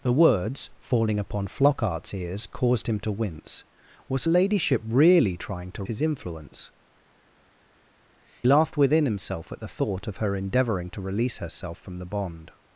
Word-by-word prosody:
The 125 - +1
words, 130 - +4
falling 115 -4 +1
upon 100 0 -4
Flockart's 110 - +1
ears, 95 +3 -4
caused 125 -2 +1
him 110 -3 0
to 105 - -2
wince. 100 -7 -4 0.5
Was 135 +2 0
ladyship 180 - +3
really 130 - +5
trying 90 0 -7
to 100 - -7
his 110 +5 -3
influence? 90 - -4 1.7
Laughed 150 +4 +4
within 145 +2 +5
himself 95 -7 -2
at - - -8
the - - -8
thought 95 +1 -3
of 100 - -6
her 100 -2 -1
endeavouring 95 -2 0
to 100 - -8
release 110 +6 -1
herself 85 0 -5
from 90 -1 -11
the 90 - -8
bond. 90 -5 -6
105 Hz, 150 wpm, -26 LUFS, 95-130 Hz, 1.7 s, really